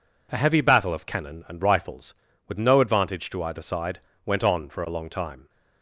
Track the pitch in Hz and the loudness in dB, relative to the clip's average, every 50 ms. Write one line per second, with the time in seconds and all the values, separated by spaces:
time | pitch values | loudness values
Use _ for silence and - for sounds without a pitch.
0 | _ _ _ _ _ _ - 113 123 151 160 156 131 135 131 117 98 92 82 78 | _ _ _ _ _ _ -4 0 2 4 2 4 4 6 4 4 4 2 -4 -4
1 | - - - 95 76 71 78 82 - - 87 82 90 101 98 90 - - 65 - | -6 -6 -8 -8 -8 -8 -14 -14 -14 -14 -8 0 2 4 4 2 2 -6 -12 -10
2 | - - - _ _ _ _ _ _ _ 98 95 110 123 135 139 131 101 110 101 | -12 -12 -12 _ _ _ _ _ _ _ -6 0 4 4 6 6 6 4 4 2
3 | 95 90 98 85 - - - 92 85 82 80 - - - 90 85 82 90 92 - | 2 0 -2 -8 -8 -8 -6 -6 -6 -6 -6 -8 -6 -4 -4 -4 -4 -4 -6 -8
4 | _ _ _ _ _ 113 101 101 120 104 90 85 76 71 - 95 87 85 85 82 | _ _ _ _ _ -2 -2 2 2 2 2 0 -4 -8 -8 -8 -6 -4 -6 -6
5 | 80 80 - 98 87 78 69 64 64 _ _ _ _ _ _ _ | -8 -6 -6 -6 -6 -6 -10 -16 -20 _ _ _ _ _ _ _